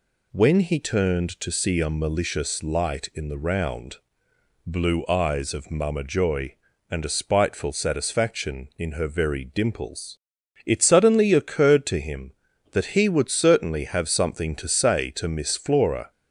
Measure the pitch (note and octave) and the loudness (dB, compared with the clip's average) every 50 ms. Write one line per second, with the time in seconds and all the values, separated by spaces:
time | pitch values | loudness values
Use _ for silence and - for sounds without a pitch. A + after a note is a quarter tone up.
0 | _ _ _ _ _ _ - F#2+ G#2 C3+ E3 G3 F#3+ - F3 D3 - - - G#2 | _ _ _ _ _ _ 2 4 6 6 6 4 4 2 0 -2 -2 0 0 2
1 | G2 F#2 F2+ F2 F2 E2+ - _ - F2+ - - - G2 F2+ E2+ D#2+ D2+ D#2 D#2 | 2 2 2 2 0 -2 -4 _ -8 -6 -6 -2 -2 0 2 2 0 0 0 -2
2 | D#2 D#2 D#2 F2 E2+ - - - C#2+ - - - - D#2 D#2 E2+ E2+ D#2 C#2+ C2 | -2 0 0 -2 -2 -2 -4 -4 -4 -4 -6 -6 -6 -2 -2 0 0 -2 -4 -6
3 | - - _ D#2 D#2 D2 D2 C#2+ D2 E2 F#2 G2 F2 C#2 A#1+ A#1+ A#1+ B1+ - - | -10 -12 _ -10 -8 -8 -8 -4 -4 -2 -2 0 -2 -2 -4 -8 -12 -16 -18 -20
4 | _ _ _ _ _ _ _ _ _ _ _ _ _ E2 E2+ F2+ E2+ E2+ E2+ E2 | _ _ _ _ _ _ _ _ _ _ _ _ _ -6 -2 0 0 2 0 0
5 | - - F2 F2+ E2+ D#2 D2 C#2+ C#2 - - D2 - - E2 D2+ D2 D2 D2+ C#2+ | 0 0 0 0 2 0 0 -2 -4 -6 -8 -10 -10 -8 -6 -4 -4 -4 -4 -6
6 | C#2 C2+ - F#2 F#2 E2 D2 C#2 C2+ C#2 _ _ _ _ _ _ _ _ - E2 | -6 -4 0 0 0 2 0 -2 -6 -8 _ _ _ _ _ _ _ _ -8 -6
7 | D#2 D2 - - - _ G2+ G2+ G#2 - - - - D2 C#2+ - - D#2+ D2 C#2+ | -6 -4 -6 -6 -2 _ 2 2 2 2 -2 -6 -8 -6 -6 -4 -4 -2 -2 -2
8 | - - - A#2 A#2 A#2 - - - D#2 C#2 C2+ C2 - _ - E2+ D#2+ D2+ D#2+ | -6 -2 0 0 0 0 -2 -8 -8 -8 -8 -10 -14 -16 _ -8 -8 -6 -4 -4
9 | D#2+ D2 D2 F2 D#2+ D2+ C#2+ C#2 C2 B1+ _ G#2 G#2+ A#2 G#2+ - - - - - | -6 -4 -2 -2 -2 0 -2 -4 -8 -6 _ -2 -2 -2 -2 -4 -10 -10 -10 -14
10 | - - - _ _ _ _ _ _ _ _ _ _ - - - - - F3 F#3+ | -16 -16 -20 _ _ _ _ _ _ _ _ _ _ -2 0 2 4 6 6 8
11 | G#3+ A3+ A3 A3 G#3+ G#3 F#3 D3 - - - - D3 C#3+ D3 D3 C#3+ - G2 D#2 | 8 6 6 6 4 6 4 4 2 0 0 4 6 6 6 4 4 -2 -4 -4
12 | C#2+ D#2 C#2+ C2 C2 C2+ _ _ _ _ _ _ _ _ - G2+ - - - G3 | -4 -6 -8 -8 -10 -16 _ _ _ _ _ _ _ _ -2 -2 -2 2 2 2
13 | G#3+ G#3 F3 D3+ B2+ - - - - E3 E3+ - - E2 D#2+ D2+ D2 - - F2+ | 2 4 2 2 0 0 -2 2 6 6 6 6 2 -2 -4 -4 -6 -4 -4 -4
14 | E2 - - - F#2 D#2+ - - E2+ D#2+ D#2 - - E2+ - - - B2 G2 D2+ | -2 -2 0 0 0 -2 -2 -4 -6 -6 -6 -8 -6 -4 -2 0 2 2 2 2
15 | C2 C2 - - - E2 D#2+ D#2 D2 - - - - - C#3+ D3 A#2 E2+ C2+ A#1+ | -2 -4 -8 -6 -4 -4 -4 -4 -4 -4 -6 -6 -2 0 2 2 2 2 0 -4
16 | A1 - _ _ _ _ | -8 -14 _ _ _ _